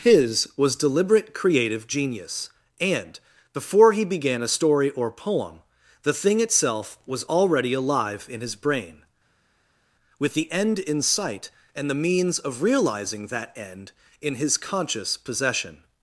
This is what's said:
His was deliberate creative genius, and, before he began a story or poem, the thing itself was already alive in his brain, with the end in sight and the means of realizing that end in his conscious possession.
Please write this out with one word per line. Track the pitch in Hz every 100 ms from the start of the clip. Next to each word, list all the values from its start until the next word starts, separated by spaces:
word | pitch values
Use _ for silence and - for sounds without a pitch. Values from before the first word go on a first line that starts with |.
His | 240 196 120 110 - -
was | 139
deliberate | - 147 143 190 214 208
creative | - 190 143 113 110
genius, | 110 143 139 113 82 - - _ _ _
and, | 185 143 85 - _ _ _
before | 139 - 196 220
he | 208
began | 196 180 139 123
a | 120
story | - 160 143 139
or | 131 117
poem, | - 202 180 90 80 _ _ _ _
the | 143
thing | 143 196 214
itself | 226 - 139 110 104 -
was | - 131
already | - 165 190 147 123
alive | 131 131 139 107 104 -
in | 117
his | 117
brain, | - 147 139 87 76 _ _ _ _ _ _ _ _ _ _ _ _
with | 147
the | 156 160
end | 170 220 208
in | 151 151
sight | - - 180 98 - _ _ -
and | 143
the | 139
means | 165 180 180 165
of | 147 123
realizing | 190 269 170 104 104 107 104
that | 120 113 -
end | 101 92 98 _ _ _
in | 147
his | 123 147 -
conscious | - 196 165 110 95 -
possession. | - 117 131 - 92 76 _ _